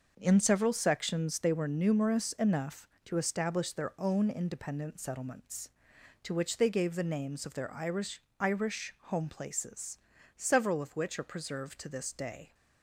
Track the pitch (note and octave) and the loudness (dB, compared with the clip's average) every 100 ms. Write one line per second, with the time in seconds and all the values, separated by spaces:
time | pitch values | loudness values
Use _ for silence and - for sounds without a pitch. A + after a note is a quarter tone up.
0 | _ - - G3 - G3 A3+ A#3 E3+ D3 | _ -2 8 8 8 4 4 2 2 2
1 | - E3 D#3+ - E3+ E3 D3+ D3 F#3+ G#3+ | 0 -2 -2 0 2 2 0 2 4 4
2 | G#3+ A3+ - - G#3+ D#3+ C3+ - - _ | 4 2 -2 0 2 2 0 -10 -20 _
3 | - E3+ D#3+ - E3 F3 E3+ - D3+ - | -2 -2 0 -2 0 0 -2 -4 -6 -2
4 | F#3+ F#3+ G#3 - F3 E3 - C#3+ D3+ - | 0 2 2 0 -4 -4 -6 -6 -6 -8
5 | - B2+ B2+ C3 _ - - _ _ - | -8 -6 -8 -10 _ -14 -14 _ _ -20
6 | - _ - E3+ E3+ - A#3 G3+ F3 E3+ | -20 _ -4 -2 0 2 2 4 0 0
7 | E3+ D3+ C#3 C#3+ C#3+ C#3 C3 C#3+ E3 F#3 | -2 -2 -4 -6 -8 -6 -8 -6 -4 -4
8 | G3 - _ _ G3 G3+ A3 - - - | -6 -10 _ _ 0 0 -2 -4 -10 -14
9 | - F3 D#3 - C#3+ - - - - - | -6 -4 -4 -8 -8 -6 -8 -12 -12 -14
10 | _ _ - _ - C4 A3 D#3+ C#3+ D#3 | _ _ -20 _ 2 4 4 0 -2 -4
11 | E3+ - C#3+ E3+ D#3 C3+ C3+ - D3+ C3+ | -4 -4 -8 -8 -8 -8 -8 -12 -10 -8
12 | - - C3 - - _ _ _ | -8 -6 -8 -8 -18 _ _ _